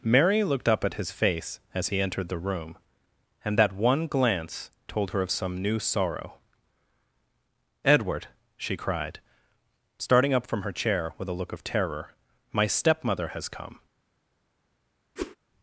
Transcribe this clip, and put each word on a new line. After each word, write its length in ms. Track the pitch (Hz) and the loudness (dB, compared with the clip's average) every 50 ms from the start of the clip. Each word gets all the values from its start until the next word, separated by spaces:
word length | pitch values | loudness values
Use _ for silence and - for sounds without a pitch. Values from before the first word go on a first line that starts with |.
| - | 4
Mary 400 | 113 117 131 156 185 208 220 208 | 4 4 6 6 4 2 2 2
looked 240 | 175 139 127 - | 0 -2 0 2
up 160 | - 110 - - | 2 2 4 2
at 120 | 98 - | -2 -2
his 160 | - 95 - | -2 -6 -6
face 480 | - - 113 101 85 82 - - - - _ _ - | -2 0 2 2 2 0 -6 -10 -14 -16 _ _ -6
as 140 | 92 87 - | -4 -4 -2
he 120 | 101 95 | 0 0
entered 260 | 98 95 - - 92 | 0 0 -2 -4 -4
the 120 | 85 92 85 | -4 -6 -4
room, 360 | 85 98 95 85 80 80 - - _ _ _ _ _ _ _ _ _ _ _ _ - | -2 -4 -4 -4 -6 -10 -12 -16 _ _ _ _ _ _ _ _ _ _ _ _ -4
and 120 | 110 104 | 0 4
that 160 | 104 107 101 98 | 4 4 4 2
one 340 | 95 107 120 135 151 165 | 2 2 2 2 2 0
glance 640 | 151 - 135 127 120 98 85 80 80 - - - - _ _ _ | -2 0 2 2 2 2 0 -4 -8 -10 -12 -14 -14 _ _ _
told 240 | - - 110 101 92 | -6 -2 -2 -2 0
her 100 | - 98 | 0 -2
of 80 | 92 90 | -2 -2
some 320 | - - - 92 92 92 | -2 -4 -4 -4 -4 -2
new 160 | 95 104 110 | -2 -2 -2
sorrow. 640 | 110 - - - 107 95 87 78 - - - - - _ _ _ _ _ _ _ _ _ _ _ _ _ _ _ _ _ _ _ _ _ _ _ _ _ _ _ _ - | -2 -2 -2 0 0 0 0 -2 -6 -10 -12 -16 -20 _ _ _ _ _ _ _ _ _ _ _ _ _ _ _ _ _ _ _ _ _ _ _ _ _ _ _ _ 4
"Edward," 420 | 139 147 139 107 92 78 73 - - - _ _ _ _ | 4 4 4 4 -2 -4 -4 -6 -12 -20 _ _ _ _
she 180 | _ - - 98 | _ -6 -6 -6
cried, 460 | 85 - - 87 82 76 78 - - _ _ _ _ _ _ _ _ _ _ _ _ _ _ _ _ | -4 -2 -2 -2 -2 -4 -6 -8 -14 _ _ _ _ _ _ _ _ _ _ _ _ _ _ _ _
starting 340 | - - 131 123 135 143 | 2 6 6 6 6 6
up 140 | 135 127 - | 2 0 0
from 160 | - - 104 | 0 -4 -2
her 100 | 90 101 | -2 -4
chair 400 | 87 - - 117 101 90 82 82 - - | -6 -2 0 0 2 2 0 -4 -6 -6
with 100 | 98 90 | -4 -4
a 80 | 90 | -2
look 160 | 87 90 - | -4 -4 -6
of 100 | 87 82 | -6 -8
terror, 520 | - - - 110 95 85 73 76 - - _ _ _ _ _ _ _ _ | -8 -2 0 0 0 0 -2 -6 -8 -12 _ _ _ _ _ _ _ _
"my 140 | - 107 107 | 2 2 2
stepmother 600 | 104 - - - 160 160 - - 117 98 90 85 80 | 2 2 2 2 2 2 2 2 0 0 0 -2 -4
has 220 | - 82 - - | -6 -8 -8 -8
come." 300 | - - - - - - _ _ _ _ _ _ _ _ _ _ _ _ _ _ _ _ _ _ _ _ _ _ _ _ _ _ _ - - - - _ _ _ _ _ | -10 -10 -12 -12 -14 -18 _ _ _ _ _ _ _ _ _ _ _ _ _ _ _ _ _ _ _ _ _ _ _ _ _ _ _ -8 -8 -8 -10 _ _ _ _ _